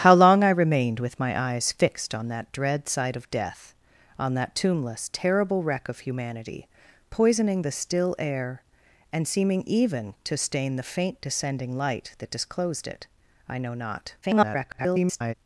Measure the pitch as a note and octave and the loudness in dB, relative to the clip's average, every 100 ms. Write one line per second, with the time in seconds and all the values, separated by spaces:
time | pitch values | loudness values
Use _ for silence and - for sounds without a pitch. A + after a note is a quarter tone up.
0 | F#3 F3+ F#3 G3 G3+ F3 D#3+ D3 A#2+ A2+ | 10 10 10 8 6 4 4 4 2 0
1 | B2 - B2+ G#2 B2+ A#2+ - - - - | -4 -4 -2 -2 -2 -2 -4 2 0 0
2 | - A2 A#2 A#2 A2 - C#3 D3 - - | -8 -6 -6 -8 -8 -4 -2 -2 -4 -4
3 | B2+ A#2+ - A#2+ F#2 - - _ _ _ | -4 -6 -4 -4 -4 -8 -20 _ _ _
4 | _ - C3 B2+ B2 - F#3+ E3+ A#2+ A2 | _ -6 -2 -2 -4 -2 0 0 -2 -8
5 | - - F3+ G3 G3 F#3+ D#3 C3 - A#2+ | -10 -4 0 0 0 -2 -2 -4 -6 -10
6 | - B2+ A#2+ A#2 A2 - - _ - _ | -8 -6 -8 -10 -12 -14 -16 _ -20 _
7 | _ - A3+ A3+ G#3+ F#3+ D3 - - F3 | _ 2 2 4 0 0 -2 -6 -2 0
8 | F3+ - D3 C3+ B2+ B2+ _ _ _ _ | 0 -2 -4 -4 -6 -10 _ _ _ _
9 | _ D#3+ D#3 G3+ G3 F#3 - A3 B3 C3+ | _ -4 -2 0 0 0 0 0 2 -2
10 | G#2 - - D3+ - C#3+ C3+ C3 - - | -6 -12 -6 -4 -2 -2 -2 -4 -6 -4
11 | F#3 - C#3+ - C#3+ C3+ B2 B2+ C#3 A#2 | -4 -6 -8 -4 -4 -4 -6 -4 -4 -4
12 | - - - A#2+ - - F3 D3 - - | -8 -16 -12 -8 -8 -4 -4 -4 -8 -14
13 | - _ _ _ - B2+ B2+ A#2+ A2+ G#2 | -18 _ _ _ -10 -8 -6 -6 -8 -8
14 | - - F#3+ G#3+ G#3+ D3+ - - F3+ F#3 | -12 -8 0 2 4 0 -6 -4 -2 2
15 | F3+ - A#2 A2+ | 0 -2 -6 -6